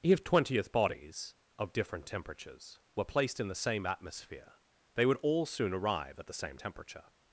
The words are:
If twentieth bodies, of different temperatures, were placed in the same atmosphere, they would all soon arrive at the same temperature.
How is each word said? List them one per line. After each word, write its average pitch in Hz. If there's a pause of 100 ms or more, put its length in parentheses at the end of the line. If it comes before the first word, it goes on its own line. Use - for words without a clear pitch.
If 175
twentieth 131
bodies, 76 (240)
of 104
different 90
temperatures, - (160)
were 101
placed -
in 104
the 92
same 107
atmosphere, - (420)
they 117
would 131
all 156
soon 104
arrive 92
at -
the -
same 69
temperature. - (260)